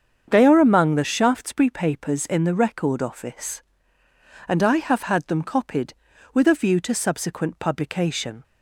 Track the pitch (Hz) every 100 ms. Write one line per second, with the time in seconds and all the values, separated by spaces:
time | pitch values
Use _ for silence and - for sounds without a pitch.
0 | _ _ _ 208 262 320 277 196 160 147
1 | 147 - 226 254 - - 269 - 165 143
2 | - 143 - 170 170 180 233 - 143 131
3 | 127 - 120 - - - _ _ _ _
4 | _ _ _ - - 175 202 302 - 254
5 | - 185 - 160 160 170 - 143 120 _
6 | _ _ - 254 269 320 196 180 - 233
7 | - 170 - - 160 - 170 151 147 -
8 | 170 - 123 110 _ _